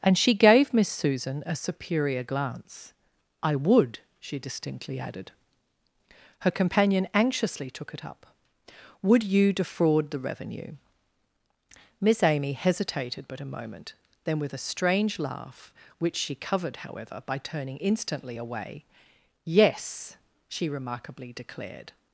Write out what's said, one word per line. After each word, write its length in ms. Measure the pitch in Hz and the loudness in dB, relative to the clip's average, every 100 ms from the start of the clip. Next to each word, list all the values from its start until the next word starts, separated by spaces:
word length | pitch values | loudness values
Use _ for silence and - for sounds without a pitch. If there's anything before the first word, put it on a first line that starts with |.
And 140 | 196 185 | 6 6
she 160 | - | 4
gave 400 | 208 214 240 285 | 8 8 8 6
Miss 160 | 233 202 | 2 2
Susan 540 | - 147 135 - 143 | 0 0 0 -4 -6
a 100 | 156 | -6
superior 680 | 156 - - - 165 143 127 | -4 -4 -8 -4 -2 0 -2
glance. 720 | 123 135 139 120 - - - _ _ _ _ _ | -4 -2 -2 -6 -14 -20 -20 _ _ _ _ _
I 120 | 160 | -2
would! 440 | 143 151 247 135 - _ _ | 0 6 6 4 -4 _ _
she 200 | - 143 | -10 -10
distinctly 600 | 131 - 139 135 - 131 | -8 -10 -10 -10 -8 -8
added. 320 | - - - _ _ _ _ _ _ _ _ - - _ | -8 -10 -14 _ _ _ _ _ _ _ _ -20 -20 _
Her 120 | 185 | -2
companion 560 | - 185 - 202 190 185 | 2 2 4 4 2 2
anxiously 560 | 208 247 - 214 - 131 | 2 2 0 -4 -4 -10
took 240 | - - | -10 -12
it 100 | - | -10
up. 220 | - - _ _ _ _ - - - _ | -12 -14 _ _ _ _ -20 -20 -20 _
Would 200 | 190 240 | 4 4
you 300 | 208 196 202 | 6 4 4
defraud 580 | 190 - - 165 156 147 | 4 -4 2 4 4 0
the 80 | 143 | -6
revenue? 560 | 131 131 - 110 - 143 _ _ _ _ _ _ _ _ _ - _ _ | -6 -8 -10 -10 -12 -16 _ _ _ _ _ _ _ _ _ -20 _ _
Miss 240 | 202 226 | 0 4
Amy 300 | 175 151 139 | 4 2 -2
hesitated 760 | 135 185 180 - - 123 - 135 | 0 0 0 -4 -4 -8 -10 -12
but 140 | 131 | -12
a 40 | |
moment; 480 | 139 135 113 92 - - _ _ | -10 -10 -10 -14 -16 -20 _ _
then 160 | - 156 | -4 -4
with 160 | 143 | -4
a 120 | 131 - | -8 -8
strange 520 | - 180 190 214 - | -2 0 2 0 -2
laugh, 520 | 139 131 - - - _ - _ | -6 -6 -12 -18 -20 _ -20 _
which 160 | 165 | -4
she 180 | - - | -2 -6
covered, 440 | 143 - 196 165 - | -6 -2 -2 -2 -8
however, 440 | - - 110 - - | -12 -12 -10 -12 -6
by 100 | 135 | -8
turning 400 | - 156 135 135 | -6 -8 -8 -4
instantly 640 | 196 220 - 143 127 117 | 0 0 -2 -8 -8 -10
away, 480 | 117 113 - - _ _ _ _ _ _ | -8 -8 -8 -14 _ _ _ _ _ _
Yes! 720 | - 170 208 - - - - - _ _ _ | 2 6 6 4 -12 -14 -16 -20 _ _ _
she 220 | - 165 | -6 -4
remarkably 640 | 143 127 120 - 139 123 | -4 -6 -8 -10 -14 -14
declared. 580 | 120 120 - 101 - - _ _ | -14 -14 -12 -12 -12 -16 _ _